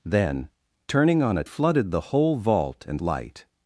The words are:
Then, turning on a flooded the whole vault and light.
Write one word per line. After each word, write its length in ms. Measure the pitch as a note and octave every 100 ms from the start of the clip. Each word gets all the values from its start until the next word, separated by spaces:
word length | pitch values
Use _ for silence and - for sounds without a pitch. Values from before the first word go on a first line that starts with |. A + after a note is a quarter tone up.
Then, 460 | E2+ G#2 F2+ C2+ C2 _ _ _ -
turning 340 | C#3 D#3 E3
on 160 | B2+ F2+
a 60 |
flooded 480 | D2 - D#3 D3+ G2
the 180 | E2+ -
whole 280 | C#3 D#3 C#3+
vault 480 | G#2+ G#2 C#2+ - -
and 140 | D2
light. 460 | E2+ C#2+ A1+ - - _